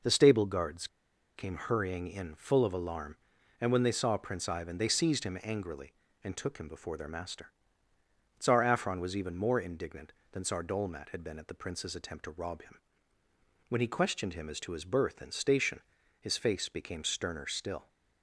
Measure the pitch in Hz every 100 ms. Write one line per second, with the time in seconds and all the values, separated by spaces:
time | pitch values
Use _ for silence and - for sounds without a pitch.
0 | 123 - 143 110 101 92 80 85 - _
1 | _ _ _ - 98 90 - 113 95 90
2 | 87 95 87 80 - 135 113 90 87 82
3 | 76 - _ _ _ _ 120 123 123 113
4 | 123 101 - 90 - 85 85 87 110 -
5 | 165 139 95 90 107 107 87 71 67 _
6 | _ _ 101 92 - - 78 78 87 78
7 | 76 82 90 - - _ _ _ _ _
8 | _ _ _ _ - 120 120 120 - 92
9 | 90 98 90 85 107 123 90 82 82 -
10 | 78 _ _ 98 92 90 85 98 98 76
11 | 73 - 80 78 76 - 92 87 92 87
12 | - 80 - 76 85 80 - - _ _
13 | _ _ _ _ _ _ _ 120 120 -
14 | 190 - 98 85 76 76 - 82 90 127
15 | 104 - - - - 139 - - _ _
16 | _ _ 107 - 117 95 - 82 - 82
17 | - - 87 80 69 - 104 87 - _
18 | _ _